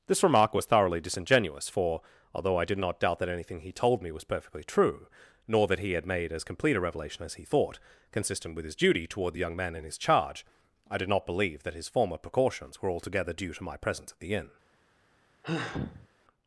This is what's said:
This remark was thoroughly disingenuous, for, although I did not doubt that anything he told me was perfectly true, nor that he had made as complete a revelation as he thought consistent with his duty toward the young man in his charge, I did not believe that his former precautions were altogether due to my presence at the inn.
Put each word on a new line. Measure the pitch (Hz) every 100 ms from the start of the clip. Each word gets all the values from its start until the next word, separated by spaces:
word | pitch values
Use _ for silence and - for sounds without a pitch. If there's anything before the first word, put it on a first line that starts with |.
| -
This | 190
remark | 190 120 107
was | 101
thoroughly | - 113 95 85
disingenuous, | 80 - 85 131 92 71 -
for, | - 87 80 - _ _
although | - 92 90
I |
did | 85 98
not | 92 -
doubt | 98 85
that | 90
anything | 87 82 87
he | 90
told | - 123 123
me | 87
was | 80
perfectly | - 87 - 78
true, | - - 165 76 - - - _ -
nor | 110 101
that | 92
he | 98
had | 85 82
made | 90 85
as | 80
complete | - - 156 110
a |
revelation | 87 80 76 -
as | 82
he | -
thought | 82 147 82 - - _ _
consistent | 113 101 98 85
with | 80
his | 80
duty | - 190 95 82
toward | - 90
the | 78
young | 85 85
man | 90 82
in |
his | 78 -
charge, | - 147 71 - - _ _ _ _
I | 101
did | 92
not | 98 -
believe | 87 101 82
that | -
his | 80 -
former | 131 104 80
precautions | - - 131 - - -
were | 98
altogether | 85 - 95 87
due | 80 92
to | -
my | 87 71
presence | - 90 -
at | _
the | 85
inn. | 101 - _ _ _ _ _ _ _ _ _ - 165 123 143 - - - _ _ _